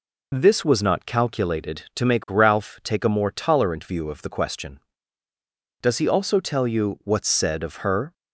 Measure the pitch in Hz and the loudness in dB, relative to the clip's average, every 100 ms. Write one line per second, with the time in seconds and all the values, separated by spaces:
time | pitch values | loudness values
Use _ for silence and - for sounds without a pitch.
0 | _ _ _ 131 175 220 156 113 101 87 | _ _ _ 4 4 4 2 4 4 0
1 | - 120 120 - 90 80 76 78 - - | -2 0 0 0 -2 -2 -6 -10 -12 -2
2 | 123 120 - 98 110 107 - - - 107 | 0 0 0 4 6 4 -2 -16 -6 -2
3 | 113 104 101 - - 151 101 80 - 87 | 0 0 -2 -2 0 2 2 -4 -6 -6
4 | 76 73 95 - 78 - 76 67 _ _ | -6 -8 -8 -4 -4 -4 -12 -14 _ _
5 | _ _ _ _ _ _ _ _ 123 117 | _ _ _ _ _ _ _ _ -2 0
6 | 147 156 196 196 - 139 127 110 104 - | 0 0 2 -2 0 -2 0 0 -2 -4
7 | - 107 - - 85 80 80 - 101 95 | -2 -2 0 -2 -2 -2 -6 -6 -2 -2
8 | 151 _ _ | -4 _ _